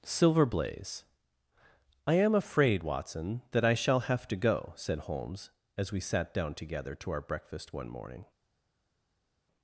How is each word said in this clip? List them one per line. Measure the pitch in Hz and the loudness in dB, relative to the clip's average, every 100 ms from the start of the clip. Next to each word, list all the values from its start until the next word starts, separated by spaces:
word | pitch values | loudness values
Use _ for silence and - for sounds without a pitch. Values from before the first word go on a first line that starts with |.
Silver | - - 170 160 135 | -8 4 6 6 4
Blaze | 92 64 - 98 - _ _ _ _ _ _ _ _ _ _ - | 2 -2 -6 -12 -14 _ _ _ _ _ _ _ _ _ _ 2
I | |
am | 170 214 | 4 6
afraid, | 214 - - 135 98 | 4 2 4 4 4
Watson, | 78 67 - 85 85 120 _ | 0 -4 -4 -6 -4 -6 _
that | 120 | 2
I | 113 | 4
shall | 117 - 127 | 2 2 2
have | 117 123 - | 2 -2 -2
to | 98 | 0
go," | 113 98 - - | 2 0 -4 -8
said | - 78 | -4 -4
Holmes, | - 71 58 98 - _ _ - | -4 -6 -6 -10 -14 _ _ -6
as | 98 | -4
we | 101 | -4
sat | - 98 85 | -2 -2 -2
down | - 78 | -4 -4
together | 71 78 76 65 | -6 -8 -6 -6
to | 69 - | -8 -6
our | 76 | -6
breakfast | 71 76 _ 78 - | -4 -8 _ -12 -10
one | 73 60 | -10 -8
morning. | 60 52 62 - _ _ _ _ _ _ _ _ _ _ _ _ _ | -10 -12 -14 -16 _ _ _ _ _ _ _ _ _ _ _ _ _